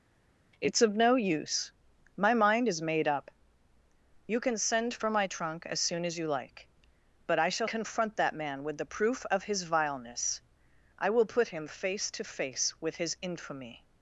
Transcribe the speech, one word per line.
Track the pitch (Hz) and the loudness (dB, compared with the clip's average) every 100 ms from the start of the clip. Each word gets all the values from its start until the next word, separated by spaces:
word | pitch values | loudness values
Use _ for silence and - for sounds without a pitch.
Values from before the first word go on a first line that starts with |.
| _ _ _ _ _ _ | _ _ _ _ _ _
"It's | - - | -2 4
of | 226 | 4
no | 208 233 262 | 6 6 6
use: | 190 156 143 - - _ _ _ _ - | 4 0 0 -6 -6 _ _ _ _ 0
my | 202 | 2
mind | 240 208 220 247 | 6 6 4 2
is | 160 | 0
made | 160 160 151 | 0 2 2
up. | 143 - _ _ _ _ _ _ _ _ - - | 0 -4 _ _ _ _ _ _ _ _ -20 -4
You | 226 | -2
can | 262 214 | 0 -2
send | - 226 233 | 0 0 0
for | - 220 | -2 0
my | 214 196 | 2 0
trunk | - 165 165 - | -2 -6 -6 -6
as | 160 | -2
soon | - 170 | -2 -2
as | 175 165 | -2 -2
you | 160 | -2
like; | 139 120 - - _ _ _ _ _ - | -2 -4 -18 -20 _ _ _ _ _ 0
but | 160 | 2
I | 170 | 2
shall | - 220 | 0 -2
confront | 226 208 - 220 | -2 -2 -2 0
that | - 160 | 2 0
man | 156 151 139 | 0 -6 -4
with | 147 151 | -6 -6
the | 151 | -8
proof | - 214 262 - | 0 0 0 0
of | 196 | -2
his | - 202 | 0 -4
vileness. | 170 160 151 139 120 120 - - _ _ _ _ _ - | 2 2 2 -2 -8 -4 -4 -4 _ _ _ _ _ -2
I | 180 | 2
will | 233 269 | 4 4
put | 247 226 | 2 0
him | 160 151 | -2 -10
face | - 190 208 - | -4 -4 -2 -6
to | - | -6
face | 208 - 143 - - - | -10 -4 -4 -2 -4 -2
with | 160 | -6
his | - 170 - | -4 -4 -4
infamy." | 185 170 - 139 120 - _ _ | -6 -8 -10 -12 -12 -16 _ _